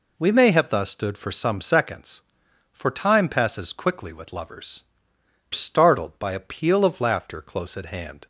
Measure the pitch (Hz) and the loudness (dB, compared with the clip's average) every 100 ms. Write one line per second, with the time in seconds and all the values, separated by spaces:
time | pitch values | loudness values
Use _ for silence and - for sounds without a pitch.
0 | _ _ 170 226 247 160 143 104 98 - | _ _ 2 6 6 6 4 0 -2 -4
1 | 104 104 101 - 120 98 - 165 - - | -6 -4 -8 -4 -2 -4 2 2 2 -12
2 | - - _ _ _ _ _ _ 139 - | -16 -20 _ _ _ _ _ _ -4 -2
3 | 196 214 180 - 113 - 87 - 180 - | 2 2 2 0 -2 -2 -8 -4 -4 -4
4 | 87 80 82 90 82 - - - _ _ | -14 -14 -12 -10 -10 -14 -14 -16 _ _
5 | _ _ _ _ _ - - - 170 127 | _ _ _ _ _ -6 -2 4 6 4
6 | 80 _ 101 95 _ - 160 196 190 - | -2 _ -6 -6 _ -4 0 2 2 0
7 | 120 98 - 82 - 95 87 - 87 95 | -2 -2 -4 -16 -8 -8 -8 -10 -10 -10
8 | 80 71 | -12 -14